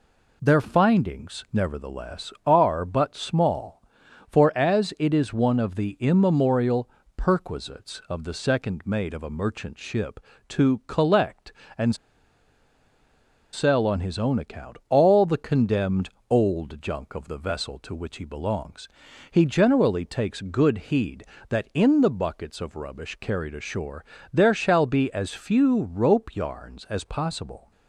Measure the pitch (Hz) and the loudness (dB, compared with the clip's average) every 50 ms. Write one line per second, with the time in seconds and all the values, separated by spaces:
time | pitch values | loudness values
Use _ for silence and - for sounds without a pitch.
0 | _ _ _ _ _ _ _ _ 117 139 151 151 - - - 175 190 220 233 190 | _ _ _ _ _ _ _ _ 2 4 4 4 2 2 2 4 4 6 4 4
1 | 120 90 71 80 - - - - - _ - 107 98 80 73 71 67 67 67 65 | 2 0 -6 -12 -14 -14 -16 -16 -14 _ -2 -2 0 0 -4 -8 -10 -10 -10 -10
2 | 62 62 - - - - - - _ 143 151 175 160 104 80 82 90 90 92 135 | -12 -12 -14 -14 -16 -18 -18 -6 _ 4 4 6 4 4 2 -2 -6 -2 0 0
3 | 147 - - - - - - 165 170 147 92 - - - - _ _ _ _ _ | 0 0 -4 -14 -8 -2 0 2 2 2 0 -4 -10 -16 -20 _ _ _ _ _
4 | _ _ - - - _ - 151 147 151 - 123 139 165 196 214 208 - - - | _ _ -20 -20 -20 _ 4 4 4 4 4 2 0 2 2 0 0 -2 -4 -2
5 | 151 156 151 151 139 110 113 113 120 123 123 123 113 101 90 104 104 101 98 _ | -2 0 2 0 0 0 0 0 2 2 2 2 0 -2 -2 -4 -4 -4 -4 _
6 | 123 131 170 190 196 185 165 143 135 131 131 123 123 123 120 123 120 _ _ _ | 0 2 4 4 4 4 4 4 4 2 2 2 2 0 0 -2 -4 _ _ _
7 | _ _ _ - - 180 185 180 _ - 80 69 - - 67 - _ - - - | _ _ _ -2 0 2 2 0 _ -8 -10 -10 -10 -12 -16 -16 _ -16 -16 -16
8 | - _ 87 85 78 87 82 - - 135 131 131 - 107 92 78 - 98 101 107 | -8 _ -8 -6 -6 -8 -10 -4 -2 -2 -2 0 -2 -6 -6 -6 -4 -4 -2 -2
9 | 98 82 85 80 82 76 76 80 98 110 - - - 78 - - - - - 113 | -2 -4 -6 -8 -10 -8 -6 -4 -4 -4 -4 -6 -14 -14 -14 -14 -14 -6 -4 -4
10 | 98 65 - - _ - - _ _ _ - - 139 131 131 - _ - - - | -4 -4 -10 -16 _ -20 -20 _ _ _ 0 2 2 2 2 0 _ -6 0 0
11 | 156 160 190 208 151 - - _ _ - _ _ - - - - 113 117 113 - | 2 4 4 2 2 0 -6 _ _ -20 _ _ -20 -18 -6 -2 0 0 0 -2
12 | _ _ _ _ _ _ _ _ _ _ _ _ _ _ _ _ _ _ _ _ | _ _ _ _ _ _ _ _ _ _ _ _ _ _ _ _ _ _ _ _
13 | _ _ _ _ _ _ _ _ _ _ - - - 143 139 127 110 107 101 90 | _ _ _ _ _ _ _ _ _ _ -8 0 2 2 4 4 2 2 0 0
14 | 90 95 85 - 110 131 139 104 76 - - - 67 - - - _ _ 127 135 | -2 -4 -4 -2 -2 0 0 -2 -4 -6 -14 -16 -16 -16 -20 -20 _ _ 4 6
15 | 160 185 202 208 202 165 165 - - - 151 135 120 98 107 101 98 95 95 95 | 6 6 6 6 4 2 0 -4 -2 -2 2 2 2 2 2 0 2 0 0 0
16 | 92 - _ _ _ _ 120 120 110 98 90 82 82 69 78 76 - - 80 69 | -2 -4 _ _ _ _ 2 2 4 2 0 -2 -8 -10 -12 -10 -8 -8 -8 -8
17 | 71 _ - 78 71 - 78 73 76 90 82 76 - - 69 67 - - 92 80 | -10 _ -12 -14 -10 -10 -12 -8 -6 -6 -6 -6 -8 -10 -12 -16 -12 -12 -10 -10
18 | 85 80 - - 82 76 73 73 80 101 110 85 - - - - - - _ _ | -10 -12 -12 -14 -14 -12 -10 -6 -4 -4 -4 -4 -6 -12 -18 -20 -20 -20 _ _
19 | - - - - - - - 175 170 139 - 165 196 240 277 269 190 120 92 87 | -20 -20 -20 -20 -20 0 2 2 2 2 4 4 4 6 6 4 4 2 2 -2
20 | 90 - - - 110 95 - - 101 92 87 117 151 151 117 95 - - 151 139 | -6 -4 -4 -4 -4 -4 -6 -8 -12 -6 0 2 2 2 2 0 -4 -2 -2 -2
21 | 110 73 67 - - - - - - _ 120 113 - _ _ 147 208 262 302 302 | -2 -2 -6 -14 -20 -20 -20 -20 -8 _ -4 -4 -4 _ _ 2 4 4 6 6
22 | 262 190 120 92 92 82 - - 82 76 - - 87 78 73 78 73 69 65 67 | 4 2 2 0 -4 -4 -4 -8 -12 -12 -10 -10 -10 -10 -8 -10 -12 -10 -12 -12
23 | 78 - - _ - - 107 90 80 76 73 73 - - - 95 78 71 69 80 | -12 -14 -14 _ -6 -4 -4 -4 -4 -6 -8 -10 -12 -8 -8 -6 -6 -8 -10 -14
24 | - _ - - - - - 143 196 233 220 - - - 180 170 151 127 123 135 | -16 _ -20 -20 -18 -4 2 4 4 4 4 2 0 2 4 4 2 2 2 0
25 | 135 - - 98 98 92 - - - - 202 254 285 269 254 226 143 90 85 95 | 0 0 -2 -6 -6 -6 -8 -14 -4 0 2 4 4 4 2 0 -2 -4 -2 0
26 | 113 147 202 233 - - - - - 69 64 - - 64 62 - - _ 110 95 | 4 4 4 4 2 -6 -6 -6 -6 -6 -6 -10 -16 -18 -18 -20 -10 _ -6 -6
27 | - _ - 143 151 165 - - - - - - _ _ _ _ _ | -6 _ -6 -6 -6 -6 -6 -8 -12 -12 -14 -18 _ _ _ _ _